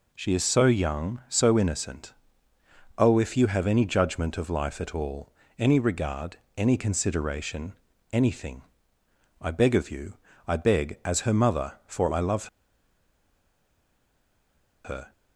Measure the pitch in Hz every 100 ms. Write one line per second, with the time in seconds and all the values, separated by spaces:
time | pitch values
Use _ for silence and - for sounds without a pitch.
0 | _ - - 92 - 123 127 113 85 73
1 | 85 123 - - 120 113 92 76 - 67
2 | - _ _ _ _ _ _ - - -
3 | 113 113 110 127 120 98 90 110 107 101
4 | 87 - 82 92 82 80 73 - - 80
5 | 73 69 - _ _ - 120 143 117 87
6 | 76 69 85 - _ - 110 127 110 95
7 | 101 82 76 73 - 78 82 - _ _
8 | _ 113 127 - 76 64 - _ _ _
9 | _ _ _ _ 90 82 127 113 - 67
10 | 76 - _ _ - 85 113 92 73 -
11 | 95 87 120 107 120 78 69 - _ -
12 | 85 82 87 110 - _ _ _ _ _
13 | _ _ _ _ _ _ _ _ _ _
14 | _ _ _ _ _ _ _ _ - 67
15 | 67 _ _